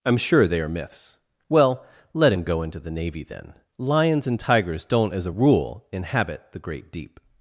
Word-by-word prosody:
I'm 120 Hz, -2 st, +3 dB
sure 110 Hz, -, +4 dB
they 85 Hz, -1 st, -1 dB
are 80 Hz, -, -5 dB
myths. 85 Hz, +1 st, -11 dB, 0.3 s
Well, 135 Hz, -5 st, +4 dB, 0.3 s
let 155 Hz, -6 st, +5 dB
him 90 Hz, -4 st, -2 dB
go 80 Hz, -1 st, -2 dB
into 80 Hz, 0 st, -9 dB
the 80 Hz, -, -12 dB
navy, 80 Hz, -2 st, -7 dB
then. -, -, -16 dB, 0.2 s
Lions 150 Hz, +2 st, +1 dB
and 120 Hz, -3 st, -1 dB
tigers 100 Hz, -11 st, +1 dB
don't 110 Hz, -5 st, +1 dB
as 95 Hz, -2 st, -5 dB
a -, -, -4 dB
rule 120 Hz, -, +1 dB
inhabit 95 Hz, -2 st, -4 dB
the -, -, -13 dB
great -, -, -11 dB
deep." -, -, -13 dB
100 Hz, 195 wpm, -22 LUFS, 85-130 Hz, 0.3 s, let